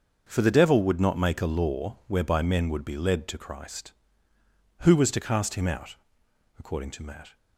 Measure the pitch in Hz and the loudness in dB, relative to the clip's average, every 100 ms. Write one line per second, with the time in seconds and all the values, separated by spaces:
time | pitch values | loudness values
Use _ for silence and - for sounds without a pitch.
0 | _ _ _ - 110 120 165 131 95 85 | _ _ _ 2 4 6 6 4 4 2
1 | 98 87 90 85 85 80 82 67 85 - | 0 2 0 0 -2 0 -2 -2 -8 -12
2 | - 95 82 82 85 90 85 76 73 71 | -4 -2 0 0 2 0 0 -4 -6 -4
3 | 90 90 80 - - 73 76 - - _ | -2 -2 -4 -14 -12 -14 -12 -16 -16 _
4 | _ _ _ _ _ _ _ _ 170 160 | _ _ _ _ _ _ _ _ 4 6
5 | 127 - - 110 101 - 90 73 - - | 4 0 -2 -2 -2 -2 -2 -2 -10 -20
6 | _ _ _ _ _ _ - 76 67 - | _ _ _ _ _ _ -10 -8 -8 -12
7 | 76 73 76 _ _ | -14 -14 -20 _ _